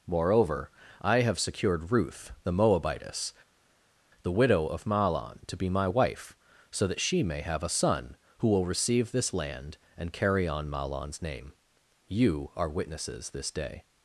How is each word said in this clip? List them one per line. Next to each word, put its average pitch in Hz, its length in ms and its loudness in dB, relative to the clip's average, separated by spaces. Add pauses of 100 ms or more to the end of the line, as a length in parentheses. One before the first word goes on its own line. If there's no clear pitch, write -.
Moreover, 85 640 2 (300)
I 117 200 4
have 113 180 2
secured 90 520 0
Ruth, - 400 0 (120)
the 90 80 0
Moabitess, 87 800 2 (880)
the 90 100 -2
widow 98 340 4
of 82 200 -4
Mahlon, 95 600 0
to - 100 -10
be 92 140 -2
my 95 180 2
wife 98 500 0 (360)
so - 160 0
that 87 120 -4
she 180 240 0
may 76 160 -2
have 78 240 -4
a 85 60 -4
son 69 480 0 (220)
who 117 80 2
will 95 180 4
receive 120 460 0
this 127 200 -2
land 71 460 -6 (180)
and 87 160 -8
carry 98 340 2
on 76 240 -2
Mahlon's 69 520 -6
name. 73 320 -8 (520)
You 95 480 2
are 85 140 -2
witnesses 76 600 -6
this 69 200 -8
day." 73 360 -8 (180)